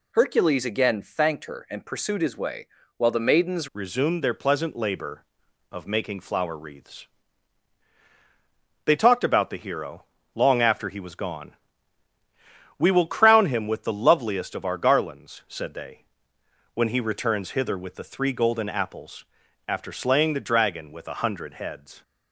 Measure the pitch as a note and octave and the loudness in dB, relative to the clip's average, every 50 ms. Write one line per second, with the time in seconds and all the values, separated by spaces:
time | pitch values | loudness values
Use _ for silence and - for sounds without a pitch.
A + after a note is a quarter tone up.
0 | _ _ _ A3+ C4 C4 - A#3 F#3 D#3+ C#3+ C3 A#2+ B2 G2+ B2+ B2+ B2 A2+ G2+ | _ _ _ 2 2 4 4 4 4 4 2 2 0 -2 0 2 2 2 2 0
1 | F#2+ - _ - D3+ D#3+ D3+ - - - - B1+ - _ G#2 G2+ - - C3+ - | -6 -8 _ 0 2 2 0 -2 -10 -12 -12 -12 -10 _ -12 -12 -8 -10 -8 -6
2 | - - G#3 F#3+ E3 C3+ G2+ - F#2+ D#2 A#1+ A1 - _ _ _ _ _ _ _ | -4 -4 -2 0 -2 -2 -2 -4 -6 -6 -6 -8 -14 _ _ _ _ _ _ _
3 | A#2 A#2 A2 A2+ A#2 A#2+ C#3+ E3 F3 F3+ F3+ F3 D3 - _ G#2 G2 F#2 G#2 B2 | 0 2 2 2 2 4 4 4 4 2 -4 -6 -6 -8 _ -8 -8 -4 -2 0
4 | C#3 D#3+ F3 E3+ C#3 B2+ A2+ - - C#3 C#3+ C#3 E3 E3 - A#2 A2+ G#2 F#2+ D2+ | 0 0 0 0 0 -2 -2 0 0 0 0 0 -2 -6 -4 -4 -4 -2 -4 -4
5 | D#2+ D2 D2 - _ _ _ _ _ _ _ _ _ _ - F2+ D#2+ F#2+ G#2+ A2+ | -8 -12 -12 -14 _ _ _ _ _ _ _ _ _ _ -12 -12 -8 -4 -4 -4
6 | - - G2+ F#2+ - - G#2 F#2+ F#2 E2+ E2 D#2 D#2 D#2 C#2+ C#2 C2 - - - | -4 -4 -10 -10 -8 -4 -2 -2 -2 -4 -6 -10 -12 -14 -16 -18 _ -20 -20 -20
7 | - _ _ _ _ _ _ _ _ _ _ _ _ _ _ _ _ _ _ _ | -20 _ _ _ _ _ _ _ _ _ _ _ _ _ _ _ _ _ _ _
8 | _ _ _ _ _ _ _ _ _ _ _ _ _ _ _ _ _ - D3+ - | _ _ _ _ _ _ _ _ _ _ _ _ _ _ _ _ _ 2 2 6
9 | - A#3+ B3 A#3+ - D3+ B2 G#2+ G2 - - F2 F#2+ F#2+ F2 D#2+ D2+ C#2+ D#2+ - | 6 6 6 6 2 2 2 2 2 0 -6 -10 -8 -8 -8 -6 -8 -10 -12 -14
10 | _ _ _ _ _ _ _ A2+ B2 C#3 C3 A#2+ A#2+ A#2 G#2+ - - F#2+ F2 G2+ | _ _ _ _ _ _ _ 2 4 4 4 4 4 2 2 0 -4 -8 -8 -8
11 | F2+ F2+ F2 - G2+ F2+ E2 D2+ D2 D2 - _ _ _ _ _ _ _ _ _ | -10 -10 -10 -8 -8 -8 -8 -10 -14 -18 -20 _ _ _ _ _ _ _ _ _
12 | _ _ _ _ _ _ _ _ _ _ - - _ _ _ _ D3 F#3 F#3 F3+ | _ _ _ _ _ _ _ _ _ _ -20 -20 _ _ _ _ 2 4 4 4
13 | E3 E3+ - - A3 A3 A3 A3 G#3 D3+ B2+ A2+ G#2+ G#2 A2 G#2 _ A#2 G#2 G#2 | 2 2 2 4 6 8 8 8 6 4 0 -2 -2 -2 -4 -2 _ -6 -4 2
14 | A2 C#3+ E3+ D3+ B2+ A2 G2 F#2+ F2 - - G2 E2+ F#2 F2+ F2 E2+ B2+ C#3 C3 | 4 4 4 4 2 -4 -2 -4 -4 -6 -8 -6 -4 -4 -6 0 2 4 4 4
15 | G#2 E2+ C#2+ D2 C#2 C2 - - _ _ - - F#2+ E2 D2 D#2+ C#2+ C2+ C#2 _ | 0 -4 -10 -16 -20 -20 -20 -20 _ _ -10 -8 -8 -8 -8 -10 -12 -12 -16 _
16 | _ _ _ _ _ _ _ _ _ _ _ _ _ _ _ A#2 A#2+ A2+ A#2 B2+ | _ _ _ _ _ _ _ _ _ _ _ _ _ _ _ -2 0 0 0 -2
17 | A2+ A2 G#2 - - A#2+ A2 G#2 F#2+ - - C3+ B2+ A2+ G2+ F#2 F2+ F#2 _ - | -2 -2 -4 -2 -2 -2 -2 -2 -4 -4 -4 -4 -2 -2 -4 -6 -8 -10 _ -12
18 | F2+ - - - C3+ C#3 B2+ A#2+ A#2 A#2 A#2 A2+ G#2 G2+ F2 G2+ F#2+ - - D#2+ | -14 -14 -6 -4 -4 -4 0 0 0 0 0 -2 -4 -4 -4 -4 -4 -4 -8 -16
19 | D2 - - - - _ _ _ _ _ _ _ _ - G2+ F#2 - F#2+ F2 - | -16 -16 -18 -20 -20 _ _ _ _ _ _ _ _ -6 -6 -4 -6 -10 -12 -6
20 | - B2 C3 C#3+ D#3 D#3+ D3+ C#3 G#2+ - A#2 A2+ A2 G#2 E2+ E2 D#2 D2 D2+ E2 | 0 2 2 2 2 0 -2 -4 -2 0 2 2 2 2 -2 -6 -14 -12 -16 -14
21 | - D#2+ D2 - - A2+ G#2 E2+ D#2+ D2 C#2+ - G2+ F2 D2+ D2 C#2+ - - - | -12 -10 -6 -4 -4 -4 -4 -4 -10 -12 -10 -8 -8 -8 -8 -10 _ -20 -20 -20
22 | _ _ _ _ _ _ | _ _ _ _ _ _